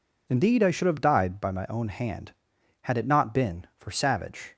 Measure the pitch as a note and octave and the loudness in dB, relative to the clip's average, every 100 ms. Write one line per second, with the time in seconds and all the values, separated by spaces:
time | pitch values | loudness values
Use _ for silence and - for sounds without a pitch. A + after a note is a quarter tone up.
0 | _ _ _ B2+ F#3+ B3 G3 - F3+ D3 | _ _ _ 2 4 4 2 2 0 2
1 | D3 C3 F#2 G2 G2 F#2+ G2 A2+ A2+ - | 2 4 2 -2 -4 -4 -6 -4 -6 -4
2 | A#2+ F2+ - _ _ _ _ _ - A#2 | -6 -6 -12 _ _ _ _ _ -4 -2
3 | A#2+ D3 A2+ C3 A#2+ F2 - _ - - | 2 2 2 0 0 -4 -12 _ -10 -2
4 | C#3 A2 - - - | 0 0 -4 -12 -18